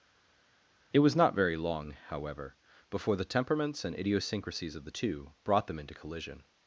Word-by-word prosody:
It 140 - +9
was 145 +1 +7
not 170 - +7
very 90 -4 +4
long, 80 -3 -3
however, 70 -1 -8 0.3
before 110 -2 0
the 95 - -2
temperaments 145 +7 0
and - - -5
idiosyncrasies 95 -4 -2
of 75 -2 -12
the 75 - -12
two 75 -2 -4
brought - - +3
them 80 - -6
into 70 - -12
collision. 80 +1 -10
85 Hz, 160 wpm, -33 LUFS, 75-110 Hz, 0.3 s, It